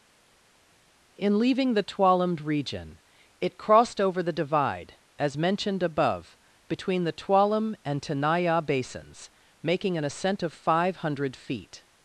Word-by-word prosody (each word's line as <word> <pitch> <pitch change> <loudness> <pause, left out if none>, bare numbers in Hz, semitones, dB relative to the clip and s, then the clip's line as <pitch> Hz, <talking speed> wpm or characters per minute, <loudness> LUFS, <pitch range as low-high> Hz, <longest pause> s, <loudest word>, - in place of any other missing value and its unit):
In 205 +2 +2
leaving 255 +1 +3
the 205 -2 +2
Tuolumne 180 -4 +2
region 105 - -5 0.4
it 180 - -3
crossed 220 -1 +5
over 185 -1 +1
the 175 -1 -4
divide, 140 - -1 0.2
as 145 0 -2
mentioned 190 +3 -1
above, 150 - -1 0.3
between 180 +1 -2
the 160 - -2
Tuolumne 210 +2 +2
and 145 -1 -3
Tenaya 165 +3 +1
basins, 125 - -5 0.3
making 175 +3 0
an 155 - -3
ascent 190 +7 -3
of 170 - -2
five 170 +5 +1
hundred 140 -4 -4
feet. 115 - -11
170 Hz, 130 wpm, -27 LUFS, 145-195 Hz, 0.4 s, crossed